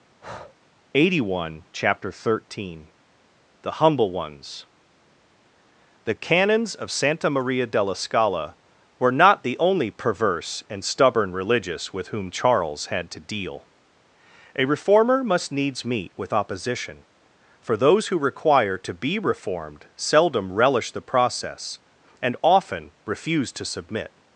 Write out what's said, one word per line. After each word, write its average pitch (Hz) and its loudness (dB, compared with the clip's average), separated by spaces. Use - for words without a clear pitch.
Eighty 135 2
one 80 -8
CHAPTER 101 -2
thirteen 92 -6
THE 104 -6
HUMBLE 135 2
ONES 76 -10
THE 110 -4
Canons 202 2
of 110 -10
Santa 156 0
Maria 127 0
della 104 0
Scala 92 -2
were 127 4
not 175 4
the 123 -4
only 170 2
perverse 95 -4
and 98 -10
stubborn 117 2
religious 95 -4
with 92 -8
whom 98 -6
Charles 87 0
had 87 -6
to 80 -16
deal. 85 -10
A 131 2
reformer 220 4
must 180 0
needs 139 -4
meet 117 -4
with 101 -6
opposition, 101 -4
for 107 -2
those 170 6
who 185 -2
require 131 2
to - -8
be 156 -4
reformed 90 -4
seldom 123 2
relish 117 2
the 120 -10
process, - -2
and 123 -2
often 147 2
refuse 135 -4
to 101 -10
submit. 92 -8